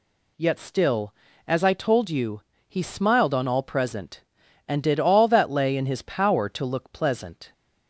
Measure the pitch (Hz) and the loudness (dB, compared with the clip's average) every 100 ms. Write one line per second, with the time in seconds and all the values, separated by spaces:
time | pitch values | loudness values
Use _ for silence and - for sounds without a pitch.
0 | _ _ _ - 165 - - - 160 113 | _ _ _ -4 -2 -2 -4 0 2 0
1 | 104 _ _ _ - 165 190 185 - 226 | -4 _ _ _ -4 2 2 0 2 2
2 | 196 147 113 104 _ _ _ 190 170 - | 2 -2 -2 -6 _ _ _ -8 -8 -2
3 | 202 247 160 131 131 131 131 139 127 110 | 2 2 2 0 0 -2 -2 -4 -2 -6
4 | 85 - _ _ _ _ - 143 151 147 | -12 -18 _ _ _ _ -6 -2 0 2
5 | 151 202 226 226 147 143 135 135 135 127 | 4 4 6 4 2 0 0 -2 -4 -6
6 | - - 202 156 101 - 131 127 _ - | -8 -2 0 0 -2 -6 -6 -6 _ -4
7 | 151 123 90 - - _ _ _ | -2 -2 -8 -16 -20 _ _ _